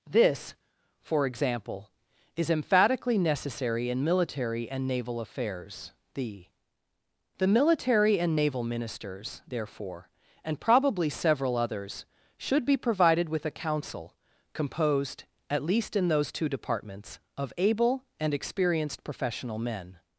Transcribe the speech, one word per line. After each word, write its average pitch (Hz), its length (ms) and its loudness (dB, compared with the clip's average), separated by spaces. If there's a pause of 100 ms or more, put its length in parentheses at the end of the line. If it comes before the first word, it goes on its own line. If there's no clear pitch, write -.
This, 160 460 4 (440)
for 147 260 0
example, 120 640 -4 (440)
is 156 140 -2
emphatically 208 680 2
necessary 127 720 0
in 127 140 -2
military 139 680 0
and 135 180 -4
naval 120 340 -2
affairs. 104 720 -8 (220)
The 104 340 -6 (920)
The 190 100 2
military 214 720 4
and 165 160 2
naval 143 300 2
ministers, 110 840 -6
therefore, 104 640 -8 (340)
and 156 160 -4
probably 226 500 4
several 135 460 0
others, 107 500 -4 (320)
should 262 260 0
be 269 140 2
provided 175 500 4
with 151 160 -4
a 156 60 -2
Council, 143 640 -6 (400)
composed, 143 720 -2 (260)
at 143 140 0
least 208 320 0
in 185 120 2
those 151 240 2
two 156 160 -2
departments, 107 720 -6 (160)
of 139 220 -6
able 226 460 2 (140)
and 156 140 -2
experienced 160 720 -2
professional 120 540 -4
men. 98 420 -6 (200)